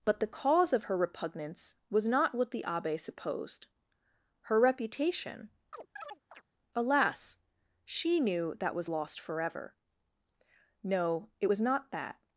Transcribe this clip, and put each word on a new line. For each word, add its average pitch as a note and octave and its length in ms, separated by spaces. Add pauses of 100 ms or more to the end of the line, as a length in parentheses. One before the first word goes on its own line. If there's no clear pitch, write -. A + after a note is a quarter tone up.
But G#3 160
the G#3+ 80
cause D#4+ 460
of A#3 120
her F#3+ 140
repugnance E3 760 (140)
was G#3+ 180
not C4 280
what A#3+ 160
the A#3+ 120
abbe E3+ 340
supposed. - 720 (720)
Her A3 180
reputation! C4 920 (1300)
Alas! A#3+ 640 (480)
she E4+ 340
knew F3 400
that F3+ 160
was E3+ 140
lost D#3 320
forever. D#3+ 560 (1080)
No, F3+ 460 (100)
it G3 120
was G3+ 120
not C4 300
that. C#3+ 300 (160)